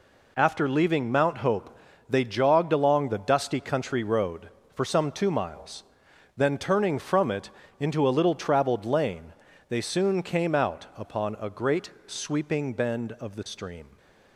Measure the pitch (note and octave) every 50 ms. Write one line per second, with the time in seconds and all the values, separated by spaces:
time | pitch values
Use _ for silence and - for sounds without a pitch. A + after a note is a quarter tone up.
0 | _ _ _ _ _ _ _ B2+ C#3+ D#3 - - D3+ C3+ C3 D3 E3+ F3 E3 D3
1 | B2+ A#2 B2 C#3 D#3 E3+ D3+ B2 G#2 C3 A2 F#2+ - - - - - - - _
2 | _ - C3 C3 C3 A#2 G2 B2+ C3 C#3 D3+ E3 E3+ D#3 D#3 C#3+ C#3+ C#3+ D3 D3
3 | C#3+ B2+ A2 G2+ G2+ - C3+ C#3+ - - - C3 - - D3 C3 B2+ - - B2
4 | A2 G#2 A2+ A2 G2+ F2+ E2+ D#2+ F#2 - - _ _ _ _ - C3 - - E3
5 | D#3 C#3+ - - G3+ G3 D#3+ A#2 F#2 E2 D#2 C2+ - - - - _ _ _ _
6 | _ _ _ _ _ _ _ - C#3+ C#3+ C#3+ C3 - - F#3+ G#3 G#3 F#3 D3+ B2+
7 | - - - F#3+ F#3+ B2 G2 G2+ - - - - - - _ _ C#3+ D#3 D3 D#3
8 | C#3+ C3 B2+ D3 E3+ F3+ D#3+ - - - D3 C#3 C3+ C3 B2 G#2+ G2 A2+ C3 D#3+
9 | D#3 A2+ F2+ D#2+ D#2+ E2 - _ _ _ - - _ _ A#2+ A#2+ A2 - - F3+
10 | F#3+ G3 F#3+ F#3 F3 - F3 E3+ E3+ E3+ D3+ D3 C3 G2 E2 - - - - -
11 | A2 - - A2+ G#2+ G#2 G#2+ - A2+ G#2 G2+ - A#2 C3+ D3 C#3+ - - - -
12 | _ - - - - - D3 D3+ D3+ D3+ D#3+ D3 C#3+ C3+ A#2 A2+ A#2+ A#2+ A#2 A#2
13 | A#2+ A2 A2 - A#2+ G#2+ G2 G#2+ G2 - - - G2+ F#2 F2 E2 D2+ C#2 C2+ _
14 | _ _ _ _ _ _ _